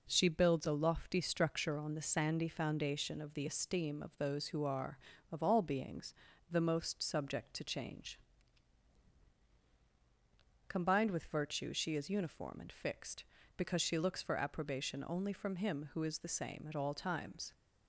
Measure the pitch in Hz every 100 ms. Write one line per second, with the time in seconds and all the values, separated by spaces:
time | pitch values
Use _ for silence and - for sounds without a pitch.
0 | - - 180 156 175 165 160 147 160 160
1 | - 180 - - 165 - - 147 151 156
2 | - 165 156 160 160 - 156 151 147 147
3 | - 156 147 147 143 - - 185 156 147
4 | - - 143 147 - 151 143 135 - 139
5 | - - _ 156 165 226 160 139 131 -
6 | - - - - _ 170 165 165 - -
7 | - 151 139 127 - - 147 - 120 -
8 | - - - _ - - _ _ _ -
9 | - - - _ _ _ _ _ _ _
10 | _ _ _ _ _ _ _ 190 175 196
11 | 220 175 - 151 147 - 139 - - 151
12 | 143 202 165 - 69 - - - 151 -
13 | - - - - - - 180 175 - 165
14 | 180 - - 147 143 - 147 135 - 139
15 | 135 175 202 196 196 180 208 143 147 165
16 | 156 160 170 - 120 - 151 156 143 147
17 | 190 160 - - - - _ _